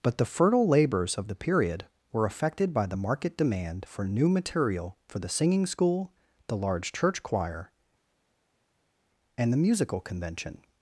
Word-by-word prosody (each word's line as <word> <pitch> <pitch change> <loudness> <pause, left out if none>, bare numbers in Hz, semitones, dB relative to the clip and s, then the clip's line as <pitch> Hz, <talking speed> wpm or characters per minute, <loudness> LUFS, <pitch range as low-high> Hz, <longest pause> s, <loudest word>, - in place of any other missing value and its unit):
But 120 -1 0
the 120 - +4
fertile 205 - +4
labors 140 - +4
of 100 0 -6
the 105 - -7
period 95 - 0 0.3
were 110 -1 +2
affected 155 - -1
by 105 -6 +1
the 95 +1 -6
market 130 - -3
demand 95 - -2
for 100 - -7
new 120 - +2
material 110 - -1
for 105 - -8
the 90 -1 -8
singing 180 - +3
school, 180 +1 0 0.4
the 115 - -3
large 95 -3 -2
church - - 0
choir, - - -4 1.7
and 120 0 +2
the - - +2
musical 180 - +2
convention. 85 -4 -9
115 Hz, 155 wpm, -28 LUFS, -, 1.7 s, the